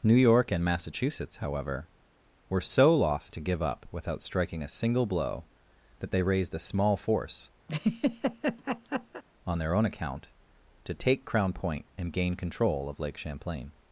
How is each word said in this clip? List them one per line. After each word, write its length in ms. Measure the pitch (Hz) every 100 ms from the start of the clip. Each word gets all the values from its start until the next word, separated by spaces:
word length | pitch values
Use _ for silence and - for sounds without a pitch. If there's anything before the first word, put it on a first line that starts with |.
New 120 | 110
York 360 | 123 123 117 123
and 140 | 87
Massachusetts, 720 | 87 87 - - 131 - - -
however, 500 | 80 71 69 67 76 _ _ _ _ _ _
were 100 | 95
so 360 | - - 143
loth 340 | 165 82 73 -
to 80 | -
give 220 | 78 87
up 240 | 80 - -
without 300 | 87 85 80
striking 420 | - 95 85 82
a 40 | 73
single 380 | - 113 120
blow 400 | 113 90 65 50 - _ _ _ _ -
that 100 | -
they 140 | 95
raised 320 | 90 95 90
a 40 | -
small 380 | - 98 104 101
force, 540 | - 107 - - - _ - 151 - - 277 - 269 - 302 - - - - 277 - - _ _ -
on 120 | 85
their 160 | 80
own 100 | 92
account, 440 | 110 - 76 69 - _ _ _ _ _
to 80 | -
take 300 | 85 127 135
Crown 260 | - 113 95
Point 360 | 90 87 76 - -
and 160 | 87
gain 220 | 90 90
control 540 | 90 90 - 110 73 71
of 100 | 71
Lake 180 | 73 -
Champlain. 560 | 80 71 90 76 67 - _